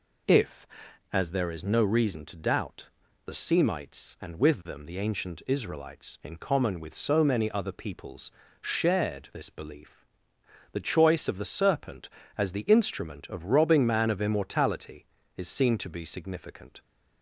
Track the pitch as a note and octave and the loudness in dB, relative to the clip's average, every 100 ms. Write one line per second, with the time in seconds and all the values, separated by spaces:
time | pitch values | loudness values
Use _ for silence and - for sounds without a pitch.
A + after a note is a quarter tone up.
0 | _ _ - F3 - - - - - - | _ _ 4 6 6 -8 -20 -20 -20 -20
1 | _ G2 E2+ F#2 F2 E2 F#2 A#2 G#2 A2+ | _ 0 0 0 -2 -2 0 2 4 2
2 | A2 D#2 - D#2+ A2+ C3+ D2+ - - _ | 0 -2 -10 -4 0 0 -2 -10 -20 _
3 | _ _ - - - F3 C3 D#2 C#2+ - | _ _ -6 -4 2 4 4 0 -6 -8
4 | - - E2+ E2 D3 A#2+ E2+ D2 D2 F2+ | -8 -10 -12 2 2 2 -6 -10 -8 -2
5 | G#2+ G#2 F#2 D#2+ - C#3 G2 D#2 C#2 C#2 | -2 -2 -4 -6 -4 -4 -4 -8 -10 -8
6 | - - - E2 - C#3 A#2+ F2+ D#2 - | -10 -8 -12 -12 -2 0 0 -2 -8 -6
7 | - D#3 D3+ B2 G#2+ G2+ F#2+ - A2 - | 0 2 4 2 0 -2 -4 -6 -8 -8
8 | C#2 C2+ - _ - _ - - E3 F#3 | -12 -12 -14 _ -20 _ -6 0 2 4
9 | A2 C#2 - - - - D#2 D2 D2+ - | 0 -4 -12 -12 -12 -10 -10 -10 -16 -20
10 | _ _ _ _ _ - _ G2+ - - | _ _ _ _ _ -20 _ -6 0 6
11 | D#3+ D#3+ - F#2+ G#2 - G3 E3+ - C2+ | 6 6 0 -2 -6 2 2 2 -6 -14
12 | - - - - G2+ F#2 G#2+ A3+ - - | -18 -20 -14 -2 -2 -2 4 4 4 -2
13 | E2 D2 - F#2 F2 C3+ D#3 D#3 A#2+ A2 | -6 -8 -10 -8 2 2 6 6 4 4
14 | A2+ G2 G#2 G#2+ G2 - C3 F2 - D2 | 2 2 2 0 0 0 0 -2 -8 -16
15 | _ _ _ - F2+ - B2+ A2+ F#2 E2+ | _ _ _ -8 -4 2 2 2 -2 -6
16 | E2 - F2+ F#2 - - B1 - _ _ | -6 -6 -6 -8 -10 -16 -20 -20 _ _
17 | _ _ | _ _